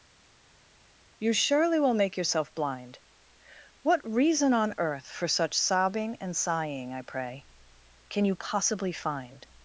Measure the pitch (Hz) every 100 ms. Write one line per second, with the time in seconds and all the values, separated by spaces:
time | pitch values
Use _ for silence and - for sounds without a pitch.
0 | _ _ _ _ _ - _ _ - _
1 | - _ 220 214 - 285 339 320 277 220
2 | 196 185 170 160 147 165 147 127 123 127
3 | _ _ _ _ - - - _ 285 339
4 | 226 220 302 302 277 240 214 196 165 143
5 | - - 170 - 160 - - 185 190 214
6 | 220 226 185 170 180 165 156 139 127 131
7 | 127 131 127 135 - - - - - -
8 | _ 202 202 185 - 208 - 208 190 165
9 | 156 143 123 127 - -